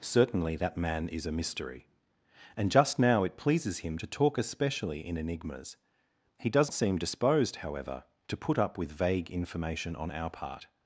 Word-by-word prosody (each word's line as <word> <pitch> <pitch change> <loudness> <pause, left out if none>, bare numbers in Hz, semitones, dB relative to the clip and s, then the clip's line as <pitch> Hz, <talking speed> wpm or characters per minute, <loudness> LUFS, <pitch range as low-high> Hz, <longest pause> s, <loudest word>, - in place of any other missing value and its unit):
Certainly 100 -10 +3
that 90 +3 -2
man 80 -1 -1
is 80 0 -6
a 80 - -3
mystery, 80 -6 -5 0.7
and 100 -3 0
just 140 +1 +7
now 120 -5 +6
it 90 - -3
pleases 145 - +1
him 80 -1 -6
to - - -7
talk 145 -2 +2
especially 115 - -2
in 85 -1 -4
enigmas. 80 +1 -7 0.6
He - - -1
does 145 +2 +5
seem 95 -2 +1
disposed, 120 - +2
however, 70 -4 -7 0.2
to - - -3
put - - -1
up - - +1
with 75 - -4
vague 90 +1 0
information 85 -2 -4
on 80 +3 -6
our 80 +1 -5
part. - - -10
85 Hz, 170 wpm, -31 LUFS, 80-120 Hz, 0.7 s, just